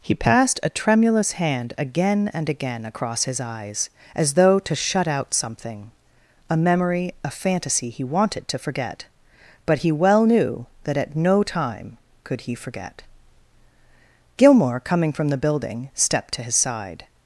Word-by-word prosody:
He - - -1
passed 260 +1 +4
a - - 0
tremulous 220 -1 +3
hand 135 -9 -3
again 195 +9 -1
and 160 -1 -5
again 130 -6 -5
across 115 +1 -3
his 130 -1 -4
eyes, 110 -4 -5 0.3
as 150 -3 +1
though 185 +3 +6
to 160 -4 -4
shut 180 +5 0
out 140 -4 -3
something, 115 -1 -4 0.6
a 165 - 0
memory 175 +1 +1
a 145 - -4
fantasy 145 -8 -2
he 115 - -8
wanted 190 +11 -1
to - - -3
forget; - - -7 0.6
but 155 -3 +2
he 165 - +1
well 195 +8 +4
knew 225 - +2 0.2
that 145 -1 -3
at 140 +1 -4
no 185 +5 +3
time - - -6 0.2
could - - -7
he - - -7
forget. - - -13 1.3
Gilmore, 240 - +7
coming 165 +2 -1
from 155 +2 -3
the 140 -1 0
building, 135 -3 -3
stepped - - +1
to 125 - -4
his 120 0 -2
side. 110 - 0
155 Hz, 155 wpm, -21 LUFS, 125-185 Hz, 1.3 s, Gilmore